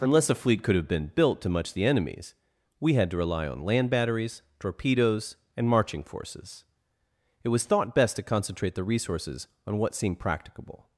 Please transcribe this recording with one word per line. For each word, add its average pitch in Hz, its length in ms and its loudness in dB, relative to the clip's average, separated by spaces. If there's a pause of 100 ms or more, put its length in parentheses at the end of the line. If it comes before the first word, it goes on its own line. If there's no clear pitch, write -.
Unless 143 300 4
a 123 40 4
fleet 117 280 2
could 101 120 4
have 85 120 0
been 78 260 -2
built 156 280 2
to 98 80 -2
much 85 240 -2
the 92 120 0
enemy's, 98 480 0 (460)
we 156 160 2
had 95 160 2
to 90 60 -2
rely 85 300 0
on 65 160 -8
land 120 280 2
batteries, 117 500 -2 (200)
torpedoes, 113 760 0 (220)
and 117 120 0
marching 107 360 2
forces. - 600 -16 (800)
It 120 60 -2
was 117 160 2
thought 202 320 0
best 127 180 4
to 104 80 -6
concentrate 101 540 -2
the 92 80 -4
resources 87 640 -4 (180)
on 104 100 -4
what 107 180 -2
seemed 92 260 -2
practicable. - 640 -6 (120)